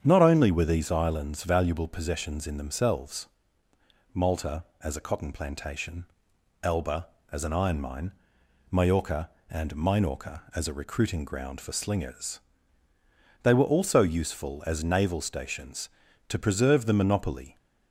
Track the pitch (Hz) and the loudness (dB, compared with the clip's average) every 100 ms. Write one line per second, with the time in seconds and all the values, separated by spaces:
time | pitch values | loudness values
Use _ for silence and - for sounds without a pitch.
0 | 139 190 165 165 117 82 80 82 73 82 | 6 8 8 8 6 6 4 2 2 0
1 | 82 80 73 73 87 90 90 82 80 - | 0 -2 -6 -8 2 2 2 0 -4 -6
2 | 80 80 - 73 73 73 73 - 123 73 | -6 -4 -6 -8 -8 -8 -8 -2 0 -2
3 | 69 - - _ _ _ _ _ _ _ | -6 -14 -14 _ _ _ _ _ _ _
4 | _ 92 90 90 73 78 - _ 80 76 | _ 0 0 0 -4 -8 -10 _ -8 -8
5 | - 107 73 - 73 73 - 73 - 85 | -6 -6 -6 -8 -8 -8 -10 -10 -10 -12
6 | 87 _ _ _ _ _ 90 82 73 78 | -14 _ _ _ _ _ -2 -2 -2 -6
7 | - _ _ 73 78 85 95 78 65 65 | -6 _ _ -8 -2 0 0 -2 -4 -8
8 | 90 - _ _ _ _ _ 92 90 95 | -10 -12 _ _ _ _ _ 2 4 2
9 | - 76 82 _ _ 80 78 71 - 101 | 0 -6 -6 _ _ -6 -6 -2 2 2
10 | 85 67 - 76 - - 78 71 69 - | 2 -2 -10 -14 -10 -6 -6 -8 -6 -2
11 | 113 82 69 67 65 69 - - - 104 | 0 0 -6 -8 -8 -10 -8 -8 -2 -4
12 | 65 - - - _ _ _ _ _ _ | -4 -10 -12 -12 _ _ _ _ _ _
13 | _ _ _ _ 123 123 139 160 196 139 | _ _ _ _ 4 4 4 2 4 4
14 | 95 82 78 - 71 71 82 78 82 90 | 4 2 -4 -6 -10 -8 -4 -4 0 2
15 | 98 85 - 69 65 - 67 69 - _ | 2 -2 -6 -8 -8 -12 -12 -14 -14 _
16 | _ _ _ 101 110 98 127 147 110 104 | _ _ _ -2 0 2 4 4 4 2
17 | 98 101 - 65 65 _ _ _ _ | 4 2 0 -8 -12 _ _ _ _